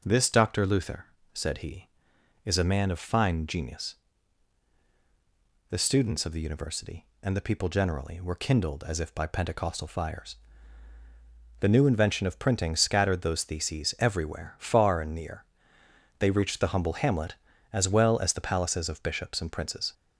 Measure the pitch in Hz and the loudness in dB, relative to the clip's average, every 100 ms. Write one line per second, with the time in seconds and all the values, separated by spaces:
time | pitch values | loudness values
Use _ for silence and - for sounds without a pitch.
0 | 98 123 - 117 110 - 98 98 - - | 4 2 4 4 4 2 2 0 -2 -12
1 | - _ _ - 82 80 82 90 _ _ | -14 _ _ -6 -4 -4 -8 -12 _ _
2 | _ _ _ _ - 87 90 98 98 85 | _ _ _ _ -4 0 2 2 0 -2
3 | - 113 101 82 78 87 64 - - - | 0 2 2 0 -2 -4 -6 -10 -12 -14
4 | _ _ _ _ _ _ _ _ _ _ | _ _ _ _ _ _ _ _ _ _
5 | _ _ _ _ _ _ _ 92 - 135 | _ _ _ _ _ _ _ -2 2 2
6 | 113 78 - 80 78 78 76 - - 82 | 2 -2 -4 -4 -6 -6 -8 -8 -12 -16
7 | _ _ 98 95 - 107 90 98 95 76 | _ _ -2 -2 -2 -2 0 0 0 -2
8 | 67 85 90 87 - 127 82 71 - 80 | -8 -10 -8 -6 2 2 2 -6 -6 -6
9 | 80 - 78 - 87 - 85 - - - | -4 -4 -4 -2 -4 -4 -6 -6 -8 -6
10 | 80 - - - - - - - - - | -6 -8 -14 -20 -20 -20 -20 -20 -20 -20
11 | - - - - - - 101 117 143 110 | -20 -20 -20 -20 -20 -2 4 6 6 6
12 | 104 - 95 - 135 117 82 78 - 104 | 4 2 -2 0 0 0 0 0 2 2
13 | 98 92 85 80 - 78 - 78 71 - | 2 2 0 -2 -4 -6 -6 -4 -6 0
14 | 120 95 78 78 85 - - 117 104 85 | 0 0 -6 -8 -14 -14 2 4 6 2
15 | 78 80 78 - _ _ _ _ _ _ | -2 -6 -10 -14 _ _ _ _ _ _
16 | _ _ 98 101 98 - 95 98 82 - | _ _ 2 4 0 0 0 2 0 0
17 | 143 87 80 - _ _ _ 101 95 104 | 0 0 -4 -12 _ _ _ -2 2 6
18 | 113 113 - - - 92 90 90 82 78 | 6 4 0 -2 -2 -2 0 -2 -4 -6
19 | 82 - - - 82 - 78 - - - | -6 -6 -8 -8 -6 -6 -8 -6 -8 -10
20 | _ | _